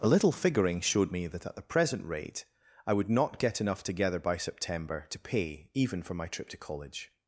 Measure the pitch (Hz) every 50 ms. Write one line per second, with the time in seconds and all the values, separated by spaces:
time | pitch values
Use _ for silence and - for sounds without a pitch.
0 | - 107 147 202 - 185 143 - - 185 147 110 95 90 87 87 - - - 107
1 | 98 - 90 90 87 82 87 87 - 92 - 101 - _ - 165 170 147 135 95
2 | - 80 80 78 - - - - - _ _ _ _ _ _ - _ 110 104 101
3 | 98 98 113 123 147 - - - - 117 - - 110 101 95 - - - 92 85
4 | 98 92 87 85 71 87 87 87 - - - - - - 87 82 82 76 80 73
5 | 73 _ - - _ - - 113 87 78 76 71 76 _ _ 135 131 120 101 90
6 | 85 - 90 85 82 85 - - - - - - - - 78 71 71 67 - -
7 | - - _ _ _